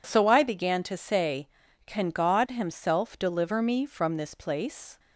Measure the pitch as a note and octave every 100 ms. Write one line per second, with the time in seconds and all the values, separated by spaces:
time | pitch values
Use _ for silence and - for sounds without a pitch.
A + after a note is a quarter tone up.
0 | - A3 G#3 B3+ C4 F#3 F3+ F3+ F3+ F#3
1 | - G3+ E3 C3+ D3 _ _ _ - G#3+
2 | F3+ D#3+ E3+ G3+ B3 A#3+ F3+ - F3+ E3
3 | A3+ - F#3 F3 E3+ A3 A#3 B3 C#4+ -
4 | E3 D#3+ D3+ - - D3 A3+ - - -
5 | _